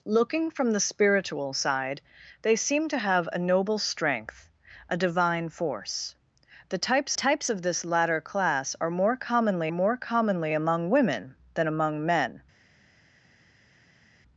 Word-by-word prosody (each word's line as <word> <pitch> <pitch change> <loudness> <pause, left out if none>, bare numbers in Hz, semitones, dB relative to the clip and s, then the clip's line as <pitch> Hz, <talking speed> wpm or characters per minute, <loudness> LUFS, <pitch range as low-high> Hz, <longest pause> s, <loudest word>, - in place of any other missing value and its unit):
Looking 235 +9 +1
from 275 -7 0
the 205 - +1
spiritual 185 -9 +2
side, 135 -1 -1 0.4
they 220 +1 +4
seem 290 +8 +1
to 300 -2 -2
have 185 -7 +1
a - - -4
noble 185 +4 +1
strength, 115 - -2 0.4
a 180 - -1
divine 170 -2 +1
force. 160 +2 -5 0.5
The 190 - -3
types 265 +8 +1
types 285 -1 +1
of 205 -6 -3
this 175 0 -1
latter 165 -2 +1
class 180 -9 0
are 165 - 0
more 195 +8 +1
commonly 205 -11 0
more 190 +8 +1
commonly 200 -11 0
among 165 +2 0
women 235 - +1 0.2
than 165 -2 0
among 155 -1 -1
men. 160 - 0
180 Hz, 135 wpm, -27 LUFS, 160-220 Hz, 0.5 s, they